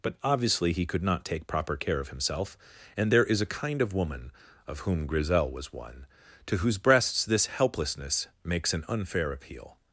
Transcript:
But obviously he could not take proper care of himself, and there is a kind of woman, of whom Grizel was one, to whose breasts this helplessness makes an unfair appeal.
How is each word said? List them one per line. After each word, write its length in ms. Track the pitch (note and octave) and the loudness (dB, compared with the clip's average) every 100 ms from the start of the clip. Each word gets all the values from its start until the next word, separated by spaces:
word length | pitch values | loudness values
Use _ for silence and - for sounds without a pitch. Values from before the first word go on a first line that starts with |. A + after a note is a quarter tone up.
But 140 | - - | -4 -2
obviously 480 | C3 C#3 A#2+ - F2 | 0 2 2 2 2
he 140 | E2+ | 2
could 180 | F2 F#2 | 0 0
not 220 | F#2+ F2 | 2 0
take 220 | - E2 - | -2 -6 -2
proper 280 | D#2 D2+ D2 | -4 -2 -4
care 220 | - D2 | -2 -2
of 100 | C2+ | -4
himself, 480 | C2 - D2+ F#2+ - - - - | -4 -4 -2 -6 -8 -20 -20 -12
and 160 | - G#2+ | -2 4
there 140 | A#2 | 6
is 160 | A#2 G#2+ | 6 2
a 60 | G#2 | 0
kind 340 | - D3+ D3 | -4 -4 -2
of 120 | A2+ | 0
woman, 380 | F#2+ E2 B1+ A#1+ - - - - | 0 -2 -4 -12 -18 -20 -18 -12
of 140 | D2+ | -6
whom 260 | - E2+ D2+ | -2 -2 0
Grizel 420 | D#2 D2+ F2 C2+ | 0 2 2 2
was 240 | C2 - | -6 -10
one, 320 | B1 A1+ A#1+ C2 - - - | -12 -12 -16 -20 -20 -20 -20
to 120 | - G2 | -4 0
whose 200 | A2+ G#2 | 2 2
breasts 480 | C3 C3 - - | 6 6 6 -4
this 220 | - G#2+ - | 0 2 0
helplessness 800 | - B2+ - D2 - C#2 - - _ | 2 2 2 -4 -4 -4 -4 -6 _
makes 300 | E2+ E2+ - | -4 -2 -2
an 120 | E2+ D#2 | -4 -2
unfair 460 | A2+ F2+ F2+ D2+ | -4 -2 -2 -2
appeal. 460 | C#2 - - - - _ | -4 -10 -14 -16 -20 _